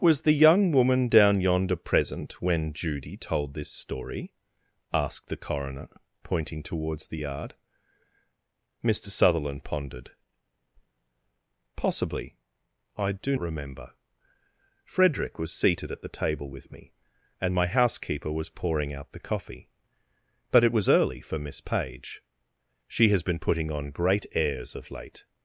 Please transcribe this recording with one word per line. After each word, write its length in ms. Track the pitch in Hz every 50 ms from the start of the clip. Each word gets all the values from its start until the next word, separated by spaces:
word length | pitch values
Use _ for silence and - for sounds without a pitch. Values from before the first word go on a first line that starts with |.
"Was 220 | - 170 156 143 -
the 100 | 156 156
young 380 | 143 151 156 170 202 202 180
woman 380 | 151 135 123 127 127 131 127 117
down 320 | 113 110 104 101 101 98
yonder 340 | 90 92 90 92 95 90 90
present 680 | - _ - - 82 76 - - 82 78 - - -
when 320 | 90 90 87 80 80 78 73
Judy 440 | - - 80 73 71 67 69 90
told 360 | - - - 82 76 73 71 69
this 180 | 73 71 -
story?" 640 | - - - - 69 65 62 64 64 90 156 - _ _ _ _ _ _ _ _ _ _ _ _
asked 360 | - 80 71 67 - - _
the 100 | - 80
coroner, 520 | - - - 76 71 69 69 67 67 65 - _ - _ _ _ _ _
pointing 400 | - 95 82 78 - - 78 76
towards 420 | - 90 80 78 80 80 78 -
the 140 | _ 85
yard. 380 | 76 71 71 69 73 90 127 - _ _ _ _ _ _ _ _ _ _ _ _ _ _ _ _ _ _ _ _ _ _ _ _ _
Mister 300 | - 120 107 - - 98
Sutherland 540 | - - 104 92 82 82 71 71 69 69 _
pondered. 460 | - - 73 71 67 65 64 62 - _ _ _ _ _ _ _ _ _ _ _ _ _ - _ _ _ _ _ _ _ _ _ _ _ _ _ _ _ _ _ _ _
"Possibly; 640 | - - - - - 110 82 78 67 60 64 _ _ _ _ _ _ _ _ _ _ _ _ _
I 140 | - 101 98
do 240 | 98 95 - 139 139 123
remember. 540 | 87 85 80 76 69 69 67 67 62 64 _ _ _ _ _ _ _ _ _ _ _ _ _ _ _ _ _ _ _
Frederick 520 | _ - - 185 180 143 - 73 65 _
was 160 | - 80 80 -
seated 380 | - - 98 87 - - 73
at 100 | 78 -
the 140 | - 87 -
table 340 | - 92 82 78 73 73 69
with 220 | 67 67 - -
me, 220 | - - - _ _ _ _ _ _ _ _ _ _ _
and 140 | - 92 92
my 140 | 90 90
housekeeper 640 | 87 98 127 123 117 - - - - 78 71 - 80
was 260 | 78 78 80 - _
pouring 340 | - - 85 80 76 73 71
out 200 | 71 71 69 _
the 160 | - - -
coffee, 420 | - 107 101 - - - - - _ _ _ _ _ _ _ _ _ _ _ _ _ _ _ _ _
but 140 | - 120 117
it 80 | 117
was 180 | 120 110 92 117
early 320 | 147 180 165 80 64 -
for 160 | - - -
Miss 240 | 76 73 73 - -
Page. 640 | _ - 117 98 76 64 64 64 - - - - _ _ _ _ _ _ _ _ _ _ _ _ _
She 220 | _ - - 117 104
has 120 | 104 92
been 160 | - - 85
putting 320 | 80 - - 82 82 80 78
on 220 | 78 73 71 71
great 340 | 69 - 87 90 98 104 - -
airs 420 | - 82 78 73 69 64 64 - -
of 160 | 69 67 -
late." 360 | 67 62 62 - _ - _ _ _ _